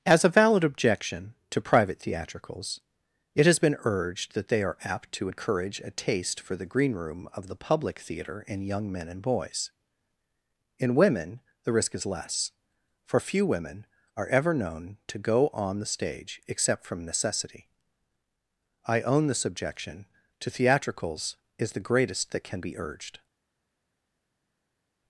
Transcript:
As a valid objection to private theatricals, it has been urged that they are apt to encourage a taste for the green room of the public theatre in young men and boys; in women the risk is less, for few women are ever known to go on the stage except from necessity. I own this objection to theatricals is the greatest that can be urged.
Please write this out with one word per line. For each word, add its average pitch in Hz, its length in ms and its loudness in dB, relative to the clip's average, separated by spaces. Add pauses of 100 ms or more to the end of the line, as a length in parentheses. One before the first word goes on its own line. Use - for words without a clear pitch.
As 165 220 8
a 185 40 8
valid 214 340 8
objection 107 720 0 (160)
to 117 100 0
private 107 380 4
theatricals, - 800 -8 (540)
it 147 100 6
has 170 140 6
been 147 240 4
urged 92 500 -2
that 101 140 -2
they 107 160 2
are 92 180 -2
apt - 300 -6
to - 180 -4
encourage 95 560 -2
a - 100 -10
taste - 480 -2
for - 160 -6
the 90 120 -6
green 131 260 2
room 82 400 -8
of 98 140 -10
the 95 100 -10
public 156 420 0
theatre 85 440 -8
in 98 180 -6
young 98 320 -4
men 85 160 -6
and 92 140 -10
boys; 117 480 -2 (1080)
in 123 160 0
women 120 460 2 (240)
the 120 80 0
risk 113 220 0
is 95 100 -6
less, - 480 -6 (540)
for 127 120 2
few 196 280 0
women 87 400 -4 (300)
are 101 100 -2
ever 139 260 4
known 90 540 -4
to - 100 -10
go 113 320 4
on 101 300 -4
the 104 80 -6
stage - 600 -6
except - 380 -2
from 87 220 -8
necessity. - 640 -6 (1120)
I 117 160 2
own 147 280 2
this 117 180 -2
objection 92 580 -8 (360)
to 120 100 -4
theatricals 123 880 0 (180)
is 113 160 -4
the 101 160 -8
greatest 120 440 0
that - 120 -6
can 92 160 -8
be 87 160 -8
urged. - 440 -10 (1900)